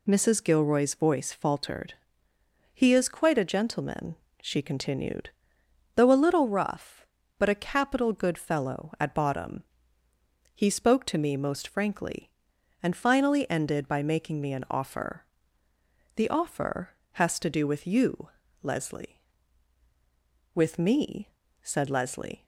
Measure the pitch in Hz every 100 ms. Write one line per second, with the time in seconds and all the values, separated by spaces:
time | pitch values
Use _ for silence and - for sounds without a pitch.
0 | - 202 - 220 - 156 147 147 143 -
1 | 156 135 - - 151 143 - - - -
2 | _ _ _ _ _ _ _ _ 254 254
3 | 254 - 320 277 180 190 226 - 139 -
4 | 170 160 _ _ - 147 139 135 - 135
5 | - - - _ _ _ _ _ _ -
6 | 247 269 320 349 254 202 160 - - -
7 | _ _ _ _ 202 202 - 277 269 254
8 | 233 196 180 160 - 160 131 127 156 -
9 | 147 - 147 139 85 - - _ _ _
10 | _ _ _ _ _ _ 202 - 240 262
11 | - 165 147 139 143 143 - - 208 190
12 | - - - _ _ _ _ _ 175 170
13 | 240 269 285 285 - 165 151 147 143 143
14 | 147 160 - 156 143 135 - 131 135 -
15 | - - _ _ _ _ _ _ _ _
16 | _ - 220 302 349 - - - 180 _
17 | _ - 170 - 165 151 143 147 175 220
18 | 226 - - _ _ _ 143 - - -
19 | - _ _ _ _ _ _ _ _ _
20 | _ _ _ _ _ 175 160 - 175 277
21 | - - - _ _ _ - - 143 135
22 | 127 - - 50